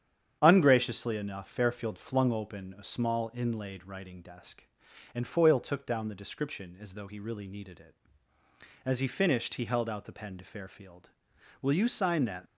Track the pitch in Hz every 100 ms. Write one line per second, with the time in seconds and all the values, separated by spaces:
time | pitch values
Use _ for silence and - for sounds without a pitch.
0 | _ _ _ _ 156 190 143 127 - -
1 | 123 107 101 98 95 - 120 120 113 98
2 | - 131 127 113 104 101 95 98 - -
3 | 117 117 113 120 120 113 101 95 92 95
4 | 92 90 90 90 - - _ _ _ -
5 | - 120 123 - 160 135 - 139 - 113
6 | 107 98 101 - - - 90 90 101 95
7 | 101 104 107 107 98 101 98 85 82 _
8 | _ _ _ _ _ _ - - 131 123
9 | 131 - 190 123 - - 107 120 113 107
10 | 101 - 104 92 90 104 95 - 95 87
11 | - _ _ _ - - 135 156 233 -
12 | 180 170 117 92 -